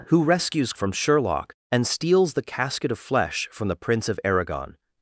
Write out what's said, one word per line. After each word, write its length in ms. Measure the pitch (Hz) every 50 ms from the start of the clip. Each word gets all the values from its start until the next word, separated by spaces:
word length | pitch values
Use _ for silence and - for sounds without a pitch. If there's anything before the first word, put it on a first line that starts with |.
| -
Who 160 | - 156 170 160
rescues 500 | 151 175 175 - - - 156 131 110 -
From 180 | - 101 98
Sherlock, 600 | 92 - - 147 147 151 123 95 80 69 - - - _ _ _
and 140 | 123 123 120
steals 480 | - - - 156 170 180 185 185 160 -
the 80 | 143
casket 500 | - - - - 127 131 - - - 135
of 80 | 117 -
flesh 480 | - - 131 123 90 80 - - - -
from 160 | - - 110
the 80 | 98 85
Prince 320 | _ - - 117 113 - -
of 100 | 104 - -
Aragon? 520 | 98 95 92 87 - 80 69 67 - - _ _ _ _ _